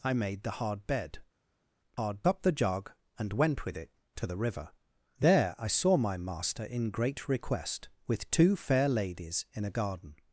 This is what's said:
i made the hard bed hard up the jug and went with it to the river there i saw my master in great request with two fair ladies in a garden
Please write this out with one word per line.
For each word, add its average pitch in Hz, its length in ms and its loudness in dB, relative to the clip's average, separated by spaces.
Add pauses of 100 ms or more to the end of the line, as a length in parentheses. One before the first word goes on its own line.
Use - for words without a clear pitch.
i 131 100 0
made 101 300 0
the 107 140 -4
hard 104 300 -4
bed 107 320 -2 (760)
hard 104 320 -2
up - 160 2
the 190 80 6
jug 98 400 0 (260)
and 104 160 -2
went 143 320 2
with 87 120 -6
it 82 140 -10 (260)
to - 100 -4
the 87 100 -4
river 101 340 -4 (480)
there 139 400 4
i 117 80 -4
saw 185 300 4
my 101 200 2
master 90 480 -6
in 117 260 -2
great 123 380 -2
request - 600 -4 (180)
with - 240 -2
two 185 260 6
fair 135 320 2
ladies 90 640 -2
in 104 120 -4
a 101 60 -4
garden 95 480 -6 (140)